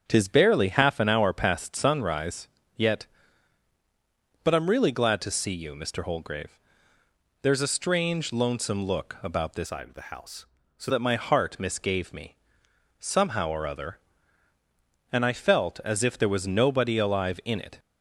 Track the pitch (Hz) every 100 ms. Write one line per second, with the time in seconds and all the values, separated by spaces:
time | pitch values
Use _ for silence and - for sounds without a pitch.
0 | - 113 98 139 202 185 95 - 139 -
1 | 107 113 98 - 101 87 - - 135 151
2 | 95 76 82 - - _ _ - 110 104
3 | - _ _ _ _ _ _ _ _ _
4 | _ _ _ _ 160 160 165 247 202 120
5 | 117 104 104 - 104 90 78 71 80 -
6 | 90 82 - 76 73 _ _ _ _ _
7 | _ _ _ _ 135 135 139 - - 175
8 | 170 170 151 117 123 123 - 101 95 90
9 | - - 98 85 80 - 85 73 64 64
10 | - 65 - - - _ _ _ - 131
11 | 123 117 - 143 90 - 95 - 101 92
12 | 85 78 85 _ _ _ _ _ _ _
13 | - 196 196 107 82 78 76 71 71 -
14 | _ _ _ _ _ _ _ _ _ _
15 | _ 123 123 123 - 185 87 - 107 104
16 | 123 - 107 98 95 95 135 131 120 113
17 | 101 98 92 - - 107 - - _ _